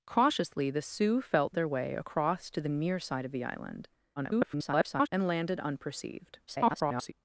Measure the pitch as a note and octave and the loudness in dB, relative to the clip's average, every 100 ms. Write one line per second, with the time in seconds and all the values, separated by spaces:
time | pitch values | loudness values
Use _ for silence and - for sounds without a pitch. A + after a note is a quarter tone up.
0 | - - C4+ - F3 - C#3 C#3+ - - | 0 4 4 4 -2 0 0 -2 -4 0
1 | G#3 A#3+ - D#3 C#3+ E3+ D#3+ C3 C3 C3+ | 2 2 4 2 4 0 0 0 -2 -4
2 | - - D3+ F3+ - - D3 D3 E3 F#3 | -2 0 2 0 -4 -4 0 0 0 -2
3 | - C3 C3 C3+ A#2+ - - G1+ - _ | -2 -4 -4 -4 -4 -6 -8 -10 -12 _
4 | _ C#3+ - A3+ - D3 - D3 - - | _ -6 0 0 2 -2 2 2 2 0
5 | D4 F#3+ F#3 E3+ E3+ F#3 D3+ C#3 - - | 2 2 2 0 0 -2 -2 -4 -6 -8
6 | - - - - - - A#3 - D3+ B2 | -10 -12 -16 -20 -10 0 2 2 0 0
7 | - - | -6 -14